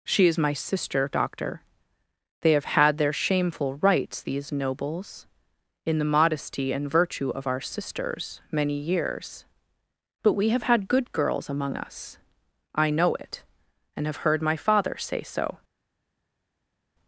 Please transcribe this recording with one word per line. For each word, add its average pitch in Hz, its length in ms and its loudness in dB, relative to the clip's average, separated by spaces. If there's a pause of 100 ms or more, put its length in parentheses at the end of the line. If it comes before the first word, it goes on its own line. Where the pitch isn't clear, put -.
"'She - 240 4
is 160 100 2
my 151 160 2
sister, - 540 -2
Doctor. - 560 -4 (800)
They 160 120 6
have 147 120 2
had 151 320 4
their 151 160 2
shameful 175 600 0
rights, 180 460 2
these 139 320 -4
Nobles, 143 760 -4 (600)
in 160 120 2
the 151 60 2
modesty 151 680 2
and 143 180 -2
virtue 156 400 2
of - 160 -4
our 131 140 0
sisters, - 800 -8 (120)
many 147 260 0
years, 147 680 -4 (760)
but 202 120 6
we 214 160 2
have 240 140 0
had 214 240 2
good 254 240 0
girls 143 360 0
among 139 280 -2
us. - 420 -12 (560)
I 156 160 2
know 160 240 2
it, - 300 -10 (520)
and 151 100 -2
have 151 120 -4
heard 156 240 2
my 156 140 0
father 214 420 0
say - 240 -6
so. - 360 -4 (1500)